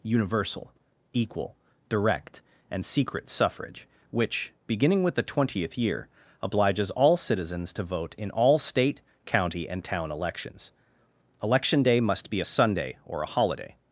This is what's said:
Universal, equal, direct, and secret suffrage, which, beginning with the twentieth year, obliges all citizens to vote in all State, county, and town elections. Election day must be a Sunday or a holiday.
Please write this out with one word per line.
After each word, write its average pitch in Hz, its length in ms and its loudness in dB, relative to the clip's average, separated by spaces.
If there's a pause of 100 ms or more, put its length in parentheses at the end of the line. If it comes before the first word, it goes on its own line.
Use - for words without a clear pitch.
Universal, 110 680 0 (420)
equal, 110 420 -2 (340)
direct, 101 520 0 (280)
and 95 160 -4
secret - 440 -4
suffrage, - 600 -4 (240)
which, - 420 -2 (140)
beginning 147 340 2
with 180 140 0
the 120 60 0
twentieth - 540 -2
year, 87 320 -2 (340)
obliges 101 500 2
all 147 240 6
citizens 87 560 -2
to - 100 -6
vote 87 340 -6
in 104 140 -6
all 127 280 6
State, - 440 0 (240)
county, 87 420 0
and 92 160 -6
town 82 280 -4
elections. - 600 -8 (720)
Election 131 400 2
day 123 180 6
must 101 300 0
be 98 100 -2
a 85 60 -2
Sunday 90 600 2
or 78 160 -6
a 73 40 -4
holiday. 78 500 -2 (160)